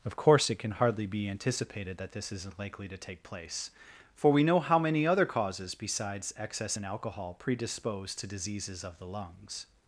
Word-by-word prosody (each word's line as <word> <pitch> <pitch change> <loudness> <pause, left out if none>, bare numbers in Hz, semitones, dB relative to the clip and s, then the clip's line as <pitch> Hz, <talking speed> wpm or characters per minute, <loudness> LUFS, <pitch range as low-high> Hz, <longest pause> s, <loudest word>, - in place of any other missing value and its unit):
Of - - -6
course 150 -2 +8
it 115 - -2
can 110 -2 -4
hardly 110 -1 +2
be 105 0 -3
anticipated 100 -2 -4
that 95 0 -10
this 105 +1 -7
isn't 100 -1 -10
likely 100 -1 -9
to 95 0 -12
take 95 -2 -12
place, - - -7 0.5
for 150 - +6
we 145 0 +7
know 170 +3 +6
how 165 -1 +5
many 155 -1 +3
other 180 +2 +6
causes 95 - -3
besides 100 -2 -3
excess 110 0 -3
in 105 -2 -6
alcohol 95 -3 -7
predispose 115 -5 -3
to 115 - -6
diseases 100 -1 -6
of 90 -2 -11
the 90 - -13
lungs. 95 0 -10
105 Hz, 190 wpm, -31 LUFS, 95-115 Hz, 0.5 s, course